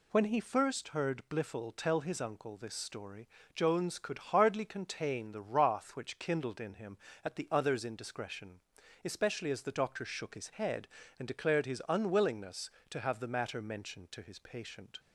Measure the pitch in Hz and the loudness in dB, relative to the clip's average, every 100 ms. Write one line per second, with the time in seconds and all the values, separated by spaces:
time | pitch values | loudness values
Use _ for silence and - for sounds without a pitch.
0 | _ 208 208 226 - 247 269 - - 151 | _ 4 4 0 2 2 2 0 -4 0
1 | 135 127 - 151 151 127 117 - 165 160 | 0 -2 -2 -2 -2 -4 -6 -2 2 2
2 | 147 175 117 104 113 101 113 - - 113 | 0 -2 -4 -4 -12 -10 -8 -8 -8 -8
3 | 101 101 117 - - - 165 170 180 - | -10 -12 -16 -20 -14 2 4 4 0 -4
4 | - 135 - 175 220 208 214 202 185 - | -8 -8 2 8 8 6 -6 -8 -8 -2
5 | 156 127 107 107 101 135 143 104 - - | -2 -2 -4 -8 2 6 6 6 -4 -10
6 | 113 - - 165 127 104 107 101 104 101 | -10 -8 -2 0 0 -4 -10 -10 -14 -14
7 | - - 160 - - 147 143 127 117 110 | -18 -8 -8 -6 2 4 4 2 -2 -6
8 | 90 - 101 - 98 90 _ - - - | -10 -8 -8 -8 -12 -20 _ -20 -20 -10
9 | 175 - 208 - 160 131 - 139 131 - | -8 2 0 2 -2 -2 -2 0 0 -2
10 | - - 110 110 - - 208 113 104 - | -6 -6 -8 -10 -12 -4 -2 -2 -6 -20
11 | - _ 123 - 165 151 131 123 - 175 | -20 _ -8 0 4 4 4 -4 0 2
12 | 214 196 190 110 98 - - - _ 143 | 4 6 4 2 -8 -10 -12 -14 _ -4
13 | 120 110 120 123 120 123 107 104 104 - | -2 -2 0 0 0 -2 -4 -6 -8 -14
14 | 87 - 107 92 - 120 110 - 95 - | -14 -14 -12 -16 -12 -10 -10 -12 -14 -18
15 | _ | _